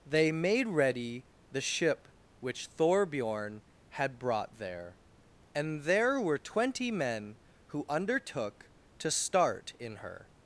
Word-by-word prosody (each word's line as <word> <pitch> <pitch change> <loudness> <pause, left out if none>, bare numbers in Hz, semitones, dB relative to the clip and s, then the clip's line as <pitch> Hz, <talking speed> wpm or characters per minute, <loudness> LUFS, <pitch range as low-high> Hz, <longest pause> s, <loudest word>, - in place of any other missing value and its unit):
They 155 +2 +5
made 190 +11 +3
ready 125 - +1 0.2
the 135 - -2
ship - - +1 0.3
which 125 0 -5
Thorbjorn 130 - +1 0.3
had 135 -4 -3
brought 115 -3 -2
there, 90 -3 -10 0.5
and 150 0 -3
there 225 - +4
were 155 - +1
twenty 245 +2 0
men 115 - -3 0.3
who 150 -1 -6
undertook 195 - -2 0.3
to - - -2
start - - +2
in - - -11
her. - - -14
145 Hz, 120 wpm, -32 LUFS, 120-190 Hz, 0.5 s, They